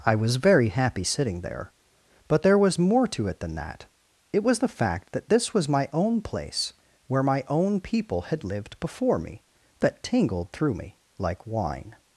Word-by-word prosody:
I 115 - +4
was 115 +3 +1
very 175 - +6
happy 125 -6 -1
sitting 95 -3 -1
there, - - -9 0.6
but 155 +1 +3
there 195 +1 +7
was 195 -5 +4
more 225 +9 +5
to 110 - -3
it 90 - -6
than 85 -2 -7
that. 75 -1 -10 0.5
It 205 +3 +2
was 250 0 +4
the 255 - +1
fact - - -3
that - - -7
this 230 +3 +3
was 185 -9 +1
my 140 -1 +1
own 215 +8 +1
place, - - -4 0.3
where 135 +1 +1
my 135 0 +1
own 185 +7 +1
people 225 +1 -2
had 160 -1 -5
lived 100 +3 -8
before 245 +9 0
me, - - -12 0.4
that - - +1
tingled 95 - 0
through 150 -6 0
me - - -13 0.2
like - - -5
wine. 85 -12 -5
150 Hz, 185 wpm, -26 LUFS, -, 0.6 s, there